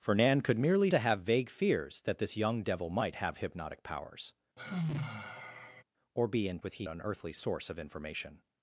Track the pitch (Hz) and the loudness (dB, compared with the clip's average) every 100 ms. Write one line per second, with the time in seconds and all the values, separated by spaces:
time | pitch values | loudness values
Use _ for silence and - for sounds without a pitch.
0 | - 101 120 139 - 113 147 196 196 170 | 4 6 6 6 4 2 4 4 4 4
1 | 117 104 90 120 120 - 202 104 69 - | 4 2 4 2 2 0 2 2 0 -4
2 | - 98 104 107 107 117 101 90 85 92 | -4 -2 -2 2 0 2 0 0 0 0
3 | 104 - 90 - 101 - 78 76 - 73 | 0 -2 -4 -2 -6 -6 -8 -8 -8 -8
4 | 76 - - _ _ - - 185 160 143 | -8 -12 -14 _ _ -16 -8 -2 -2 -2
5 | - 107 98 - - - - - _ _ | -4 -8 -10 -12 -14 -16 -18 -20 _ _
6 | _ - 117 113 98 90 95 - 92 82 | _ 0 2 2 0 -2 -6 -6 -6 -4
7 | 104 95 82 78 120 85 - 82 76 78 | -4 -4 -6 -4 -2 -2 -4 -8 -8 -8
8 | 76 78 76 78 _ _ | -8 -8 -10 -14 _ _